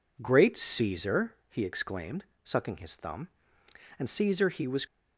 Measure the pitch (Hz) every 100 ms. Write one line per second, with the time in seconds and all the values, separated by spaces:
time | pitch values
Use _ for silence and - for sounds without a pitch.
0 | _ - 113 131 220 - - - 107 87
1 | 98 139 226 _ _ - 98 - - 95
2 | 82 165 - _ - 120 - 92 90 -
3 | 82 78 170 _ _ _ _ - - -
4 | 131 - 208 185 190 - 127 135 - _
5 | _